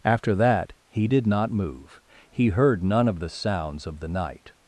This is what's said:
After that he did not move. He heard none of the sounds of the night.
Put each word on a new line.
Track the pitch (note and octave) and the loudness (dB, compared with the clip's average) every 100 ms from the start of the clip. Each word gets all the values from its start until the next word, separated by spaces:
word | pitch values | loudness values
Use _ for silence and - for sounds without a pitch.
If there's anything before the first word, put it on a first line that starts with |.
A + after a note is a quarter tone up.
After | A2 A#2 - | 2 0 0
that | G2 A#2+ G#2 - - _ | 2 2 2 -2 -12 _
he | A2 | -2
did | A2 C3 A2+ | 2 2 2
not | G#2 A2 | 0 0
move. | A2 F2 C2 - - _ - - | -2 -4 -8 -18 -20 _ -20 -12
He | - A#2 | 0 2
heard | F2+ C#3 G2+ | 4 2 2
none | F#2 A2 A#2+ | 2 2 2
of | F2 | 0
the | E2 | -8
sounds | - G#2+ F#2+ D#2 D2 | -6 -4 -2 -4 -8
of | E2 D2+ | -10 -10
the | D#2+ | -6
night. | F2+ E2 - - _ | -4 -4 -8 -20 _